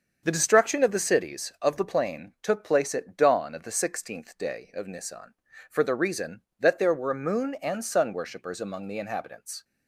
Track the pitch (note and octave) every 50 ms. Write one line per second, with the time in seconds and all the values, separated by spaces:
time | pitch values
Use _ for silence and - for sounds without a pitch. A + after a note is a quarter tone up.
0 | _ _ _ _ _ E3 E3 E3 - - G#3+ A3 A3 - - C#4+ C4+ A3 D3 B2
1 | - - F3+ C#3 F2+ D2+ C#2 - - - _ _ - D3 D3+ - F#3+ - - E3
2 | B2+ G2 D#2+ D2 E2 - _ _ - - G#3+ G#3 - - D#3 C#3+ C#3 - - B2+
3 | - - - - D3 C#3+ B2+ F#2+ D2 D2 D#2 E2+ - - - - - E3+ - -
4 | - - G#2 E2+ - - - _ G2 D#2 B1+ A1+ - _ - - G2+ F#2+ F#2 E2+
5 | - - - - - - _ _ _ _ - - - _ - D#3 D3+ C3+ B2+ A#2+
6 | E3+ G3 E3+ - F2+ D#2+ F#2 G#2+ _ _ _ _ - D#3+ F3+ - F#3+ F3+ E3 C3+
7 | B2+ C#3 C3+ C3+ - D#3 G3 A#3 C4 C#4 C#4 - - D3 F#3+ A3 A3+ - - F#3
8 | D3+ A#2 F#2+ F2 E2 - - F#2 _ F2 F2+ - A2 G2 F#2+ F#2+ G2 G2 G2+ G#2+
9 | G#2 G#2+ A2+ F#2 - - - - _ - - - _ _ _ _ _